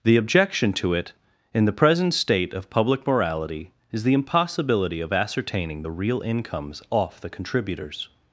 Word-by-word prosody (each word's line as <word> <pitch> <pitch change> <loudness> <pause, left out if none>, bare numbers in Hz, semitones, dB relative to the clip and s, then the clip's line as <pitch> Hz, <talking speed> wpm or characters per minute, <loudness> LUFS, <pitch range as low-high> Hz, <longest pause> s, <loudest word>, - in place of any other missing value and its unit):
The 115 +1 +7
objection 120 - +3
to 90 -2 0
it, 85 0 -3 0.4
in 110 -1 +4
the 105 - +3
present 165 - +4
state 90 - +2
of 95 0 -8
public 130 +7 +1
morality, 80 - -1 0.2
is 110 -1 -4
the 130 +2 +4
impossibility 135 - +1
of 80 - -5
ascertaining 80 -4 -2
the 80 +1 -7
real 105 +9 -2
incomes 110 -10 -5
off - - -1
the - - -10
contributors. 75 -1 -5
110 Hz, 160 wpm, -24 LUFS, 85-135 Hz, 0.4 s, The